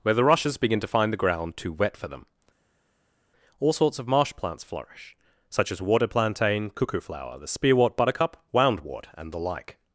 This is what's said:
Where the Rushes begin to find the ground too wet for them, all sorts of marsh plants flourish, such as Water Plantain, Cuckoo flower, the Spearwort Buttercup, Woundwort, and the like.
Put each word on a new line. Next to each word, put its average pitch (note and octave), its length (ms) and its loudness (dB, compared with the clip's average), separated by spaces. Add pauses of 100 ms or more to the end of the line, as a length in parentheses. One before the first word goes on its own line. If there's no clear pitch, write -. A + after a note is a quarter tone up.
Where A2 120 2
the A#2+ 80 4
Rushes D3 340 4
begin A2 220 2
to - 80 -4
find A2 260 2
the G#2+ 40 -4
ground E2+ 400 -2
too F2+ 140 -6
wet F#2 240 -2
for - 120 -10
them, C2+ 180 -14 (1400)
all D3+ 120 2
sorts D3+ 260 0
of A#2+ 100 -8
marsh C3+ 240 2
plants E2 320 -8
flourish, - 520 -14 (320)
such - 220 0
as F2+ 100 -8
Water A2 280 2
Plantain, G#2+ 640 0
Cuckoo - 280 -2
flower, C2+ 400 -10
the D2 80 -14
Spearwort B2+ 480 4
Buttercup, C3 480 0 (120)
Woundwort, E2+ 500 2 (100)
and D#2+ 160 -12
the E2 80 -8
like. E2+ 420 -8 (140)